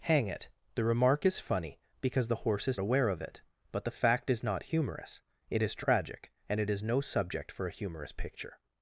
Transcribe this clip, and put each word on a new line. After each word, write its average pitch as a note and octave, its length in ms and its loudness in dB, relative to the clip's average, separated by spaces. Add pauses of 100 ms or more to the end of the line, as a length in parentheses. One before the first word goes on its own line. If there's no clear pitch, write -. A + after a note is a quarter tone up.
Hang C#3+ 260 2
it, - 220 -8 (260)
the A2+ 80 0
remark B2 420 4
is F#3 140 2
funny E2+ 400 -4 (220)
because B2 260 2
the A#2 160 0
horse G#2 240 0
is B2+ 120 -2
aware A#2 300 2
of E2+ 120 -2
it - 200 -10 (320)
but - 120 -4
the A#2 60 0
fact B2 400 2
is A#2 120 2
not G#2 220 -2
humorous, - 560 -4 (300)
it A2 120 2
is G2+ 120 0
tragic - 560 0 (180)
and G#2+ 120 0
it G#2 100 0
is G2+ 120 0
no A#2 180 2
subject F2 500 -4
for F#2 160 -6
a E2+ 60 -4
humorous E2 400 -8
picture. - 460 -6 (220)